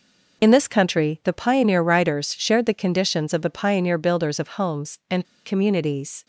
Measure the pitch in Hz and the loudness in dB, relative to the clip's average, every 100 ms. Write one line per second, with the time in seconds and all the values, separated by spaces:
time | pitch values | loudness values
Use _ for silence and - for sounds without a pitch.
0 | _ _ _ _ 220 254 - 220 185 170 | _ _ _ _ 6 6 4 0 2 2
1 | 151 160 - 170 240 269 226 180 165 170 | 0 -2 -6 -4 0 2 2 2 2 2
2 | 170 147 147 - - 220 233 208 185 180 | 2 -2 -6 -8 0 0 0 -2 -2 -2
3 | 190 170 151 165 165 - 202 196 180 170 | -2 -2 -2 -2 -4 -4 -2 0 0 0
4 | 170 175 156 147 156 - 185 147 151 - | 0 0 -2 -4 -8 -4 -4 -4 -10 -14
5 | _ 180 - _ - 190 208 185 151 139 | _ -6 -6 _ -4 0 0 0 -2 -6
6 | 143 - | -8 -14